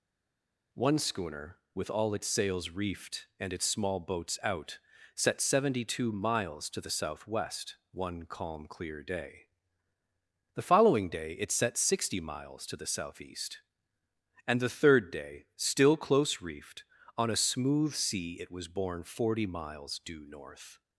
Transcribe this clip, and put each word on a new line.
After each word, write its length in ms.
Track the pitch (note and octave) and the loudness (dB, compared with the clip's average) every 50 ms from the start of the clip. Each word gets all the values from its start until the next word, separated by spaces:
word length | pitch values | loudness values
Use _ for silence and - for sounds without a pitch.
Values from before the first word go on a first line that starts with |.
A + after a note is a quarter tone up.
| _ _ _ _ _ _ _ _ _ _ _ _ _ _ _ | _ _ _ _ _ _ _ _ _ _ _ _ _ _ _
One 240 | - A2+ C#3 D3+ | 2 4 4 4
schooner, 600 | D3 - - - - F2+ D#2+ D2+ D2 D2 E2+ - _ _ _ _ | 4 2 0 -2 -4 -6 -4 -6 -8 -10 -12 -14 _ _ _ _
with 160 | F#2+ F2+ - | -4 -4 -2
all 240 | - G#2+ A2 G#2+ G#2 | 0 0 2 2 0
its 120 | G2 - | 0 -2
sails 440 | - - - G2+ G2 F#2 F2+ E2 E2 | 0 2 2 2 2 2 0 -2 -6
reefed 580 | E2+ F#2+ G#2 G2+ F2+ - - - - - - _ _ | -4 -2 -2 -2 -2 -4 -8 -12 -12 -12 -12 _ _
and 140 | _ G2+ F#2 | _ -6 -4
its 140 | F#2 F2+ - | -2 -2 -2
small 340 | - - A2+ G#2 G2 F#2+ F#2 | 0 0 0 0 0 0 -2
boats 380 | E2+ - F#2+ E2+ E2 - - - | -2 -4 -4 -4 -2 -6 -8 -2
out, 380 | - A2+ G2 D#2+ D2 - - - _ _ - - - - _ | -2 -2 -2 -2 -6 -10 -14 -16 _ _ -20 -20 -20 -16 _
set 280 | - - B2 G#2 - | 2 2 2 4 4
seventy 500 | - - - C#3 C3+ C#3+ B2+ B2 A#2 - | 0 2 2 2 2 2 0 0 -2 -2
two 220 | - - B2+ A2+ | -2 0 0 0
miles 580 | G#2 G2 F#2+ A2 A#2 A2+ G2 E2 D2+ D2 - - | 0 0 0 2 2 2 0 -2 -6 -8 -10 -8
to 100 | - - | -8 -8
the 120 | D#2+ D#2 | -6 -4
southwest 840 | - - F2 D#2 D#2 - - G#2 G#2+ A2 E2+ D#2 - - - - - _ _ _ | -4 -2 -2 -4 -4 -8 -8 -4 -2 -2 -2 -2 -6 -10 -10 -12 -16 _ _ _
one 320 | - F2+ F#2 F2 F2 E2+ | -6 -6 -4 -4 -4 -8
calm, 460 | E2 - - - F#2+ E2 D#2+ D#2 D2+ - | -10 -12 -8 -8 -6 -6 -6 -8 -10 -14
clear 340 | - - F2+ D#2 D#2 D2+ | -10 -10 -8 -8 -8 -10
day. 460 | C#2+ - F#2 E2+ C#2+ C2+ - - - _ _ _ _ _ _ _ _ _ _ _ _ _ _ _ _ _ _ _ _ _ _ | -8 -6 -6 -6 -6 -10 -16 -20 -20 _ _ _ _ _ _ _ _ _ _ _ _ _ _ _ _ _ _ _ _ _ _
The 80 | B2 | -10
following 480 | - - F3 G3 A#3 A3 D3+ A2 F#2+ F2 | 2 6 6 8 8 8 6 4 2 0
day 220 | E2+ E2 D#2 D#2+ E2+ F#2+ | -4 -6 -6 -8 -6 -6
it 100 | G#2 - | -4 -2
set 260 | - - B2 A#2+ - | 0 0 0 0 0
sixty 440 | - - - - F#3+ - - - F#2 | 0 0 0 0 0 -2 -4 -4 -4
miles 480 | D#2+ D#2 D2+ D2 D2 C#2 C2+ C2 - - | -4 -6 -10 -10 -12 -14 -12 -12 -10 -10
to 80 | - | -10
the 100 | D2 D#2 | -8 -6
southeast, 760 | - - - D#2+ C#2+ - - D2+ C2+ - - - - - - _ _ _ _ _ _ _ _ _ _ _ _ _ _ _ - _ | -6 -4 -4 -6 -8 -10 -14 -18 -14 -10 -10 -10 -10 -10 -16 _ _ _ _ _ _ _ _ _ _ _ _ _ _ _ -12 _
and 140 | - B2 B2 | 0 2 2
the 100 | B2+ A#2+ | 2 0
third 400 | - - - D3 C#3 B2+ G2 E2 | 2 8 10 10 10 10 8 2
day, 360 | - D#2 C#2+ C#2+ D2 D2 - _ _ | -6 -8 -8 -8 -12 -16 -18 _ _
still 400 | - - - - - C3+ C#3+ D#3+ | -4 -4 -2 6 8 8 8 8
close 440 | D#3 - - C#3 C#3 D3 D3 - - | 6 4 4 4 4 4 2 -2 -4
reefed, 440 | F2+ E2+ D2+ D2 - - - - - _ _ - - - _ - | -6 -8 -10 -10 -14 -16 -18 -18 -20 _ _ -20 -20 -8 _ 0
on 140 | A#2 A2+ | 0 2
a 140 | G#2+ - - | 2 2 2
smooth 500 | - - B2+ B2 C3+ D3 D3+ D3+ D3+ C#3 | 2 0 0 2 2 4 4 2 0 0
sea 440 | - - - - F#2+ F2 E2+ F2 F2+ | -2 -2 -2 -2 -2 -4 -4 -6 -8
it 120 | F2+ - | -10 -10
was 160 | F2+ F2+ F2 E2 | -8 -10 -10 -6
borne 340 | F2 G2 F#2+ F2+ F2 E2+ | -4 -4 -2 -2 -4 -6
forty 460 | E2 - - - A#2+ A2+ A2 A2 G#2+ F#2+ | -8 -10 -4 -2 0 0 2 0 -2 -2
miles 500 | F2 E2+ D#2+ D2+ D2+ D2+ C#2+ C#2 - - | -4 -6 -6 -8 -10 -10 -10 -10 -10 -10
due 260 | _ - E2 D#2 D2 | _ -12 -12 -12 -12
north. 540 | C#2+ D2 D2 C#2 C#2 D2+ - - - - _ _ _ _ | -14 -16 -14 -14 -16 -16 -16 -18 -20 -20 _ _ _ _